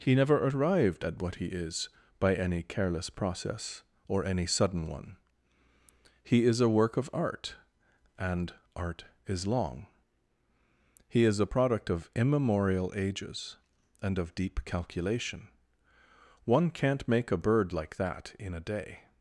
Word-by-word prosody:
He 130 - +6
never 135 +2 +6
arrived 135 - +3
at - - -4
what 90 0 -4
he 90 - -5
is 85 -2 -4 0.3
by 95 0 +5
any 90 -2 -1
careless 90 -1 -2
process, 95 -1 -5 0.2
or 95 -1 0
any 90 -2 -1
sudden 90 -5 +2
one; 75 -3 -11 1.1
he 120 -1 +5
is 120 0 +5
a 120 - +7
work 110 +1 +4
of - - -1
art, - - -3 0.6
and 90 -2 -3 0.2
"art 85 0 -6 0.2
is 95 -1 -3
long"; 110 -3 -1 1.2
he 120 -1 +5
is 105 -2 +4
a 100 - +4
product 125 -1 +2
of 85 -3 -2
immemorial 100 -8 +3
ages, 95 -1 -4 0.4
and 95 -1 -2
of 85 -2 -4
deep 95 0 -4
calculation; 90 +6 -4 1.0
one 145 +9 +5
can't 140 -5 0
make 120 0 +2
a 95 - +3
bird 105 -1 +3
like 80 -2 -5
that - - -5
in 95 -3 -9
a 85 - -8
day. 105 +5 -7
95 Hz, 145 wpm, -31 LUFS, 90-115 Hz, 1.2 s, a